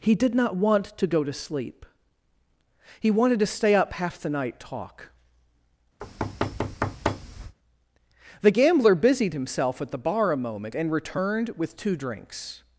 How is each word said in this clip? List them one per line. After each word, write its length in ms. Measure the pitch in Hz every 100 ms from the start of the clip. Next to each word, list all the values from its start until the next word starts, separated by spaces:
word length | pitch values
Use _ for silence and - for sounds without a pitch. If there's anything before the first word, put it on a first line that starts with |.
He 140 | -
did 200 | 202 254
not 200 | 240 240
want 420 | 180 214 208 - -
to 80 |
go 180 | 180 160
to 80 | 143
sleep; 540 | 135 - 147 120 - - _ _ _ _ _ _ _ _ _ - -
he 120 | 220
wanted 260 | 208 254 233
to 60 |
stay 300 | 202 - 214
up 180 | 202 170
half 260 | - 175 -
the 120 | 160
night 280 | 147 127 -
talk. 520 | - 123 - - - _ _ _ _ _ _ _ _ _ - - - - - - - - - - - - - - - _ _ _ _ _ _ _ - -
The 100 | 208
gambler 440 | 220 285 349 220
busied 380 | 180 233 269 202
himself 460 | 147 131 - 131 -
at 120 | 139
the 60 | 131
bar 340 | 139 214 202
a 60 | 143
moment 360 | 120 104 107
and 180 | 135 160
returned 600 | 156 - 185 190 220 233 185
with 200 | 165 -
two 180 | 208
drinks. 680 | 170 135 107 - - - - _